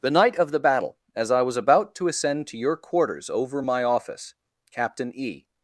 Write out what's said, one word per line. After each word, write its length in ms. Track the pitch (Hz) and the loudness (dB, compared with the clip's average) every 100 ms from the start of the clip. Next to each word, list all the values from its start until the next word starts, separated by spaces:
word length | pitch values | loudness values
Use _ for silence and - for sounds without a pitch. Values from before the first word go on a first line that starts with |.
"The 100 | 131 | 2
night 240 | 156 233 202 | 4 4 2
of 100 | 156 | 0
the 100 | 147 | 2
battle, 380 | 143 131 95 - _ | 2 2 -2 -10 _
as 160 | - 113 | -6 0
I 140 | 127 | 2
was 120 | 127 | 2
about 380 | 123 107 165 208 | 0 4 4 4
to 120 | - 175 | -4 -4
ascend 400 | 151 147 147 147 | -2 -2 -4 -6
to 100 | 117 | -4
your 180 | 127 | -4
quarters 540 | 156 - 175 139 76 - | -4 -2 0 0 -2 -6
over 320 | 101 127 143 | -4 -4 -4
my 240 | 131 127 | -2 0
office, 500 | 120 120 - 117 - _ _ _ _ | 0 0 -2 -14 -16 _ _ _ _
Captain 420 | - 117 - 123 | -4 -4 -4 -8
E. 340 | 123 131 71 _ _ | -6 -10 -10 _ _